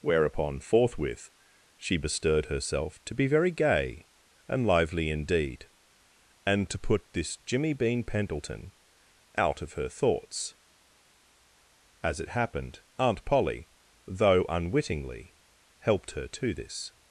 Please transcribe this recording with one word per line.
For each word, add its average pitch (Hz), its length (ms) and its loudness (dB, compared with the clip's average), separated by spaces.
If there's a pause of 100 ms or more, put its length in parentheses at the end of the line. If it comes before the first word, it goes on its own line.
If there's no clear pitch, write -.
Whereupon, 76 600 2
forthwith, 78 680 2 (480)
she - 200 0
bestirred 76 500 2
herself 73 580 -4
to - 100 -10
be 135 120 2
very 156 240 2
gay 90 560 0 (400)
and 127 200 0
lively 85 420 4
indeed, 76 580 -2 (800)
and 101 240 2
to - 100 -6
put - 340 0
this - 240 -6
Jimmy 160 360 -2
Bean 120 300 0
Pendleton 85 720 -6 (640)
out 87 240 0
of - 120 -10
her 69 160 -4
thoughts. - 680 -2 (1500)
As 78 160 -2
it - 100 -8
happened, 69 500 -4 (180)
Aunt 123 280 0
Polly, 78 440 0 (380)
though 95 420 6
unwittingly, 82 840 -4 (440)
helped - 320 0
her 67 160 -8
to - 260 -4
this. - 400 -10 (180)